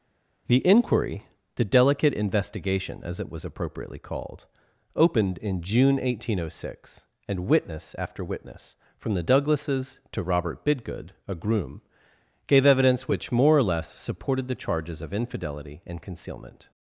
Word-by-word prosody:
The 125 +2 +4
inquiry 195 - +4 0.3
the 120 - +2
"Delicate 140 +6 +5
Investigation" 100 -2 -2
as 85 +1 -7
it - - -5
was - - -9
appropriately - - -7
called - - -9 0.5
opened 110 - +3
in 95 -4 -3
June, 130 +9 +4
eighteen 120 -5 -2
oh 85 -2 -3
six, - - -12 0.2
and 95 0 -4
witness 90 - 0
after - - -6
witness, - - -9 0.2
from 110 - -3
the 85 -3 -2
Douglases 135 - +1
to - - -3
Robert 90 - -2
Bidgood, 145 -5 -2 0.2
a 95 - -3
groom, 105 +3 -2 0.7
gave 140 -1 +6
evidence 130 -2 +5
which - - -2
more 140 +6 +6
or 145 - +6
less 85 -6 -1
supported 130 - -4
the 130 - -2
charges 80 -1 -4
of 80 +4 -8
infidelity 75 - -5
and 85 -2 -9
concealment. 90 -1 -12
110 Hz, 145 wpm, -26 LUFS, 90-135 Hz, 0.7 s, gave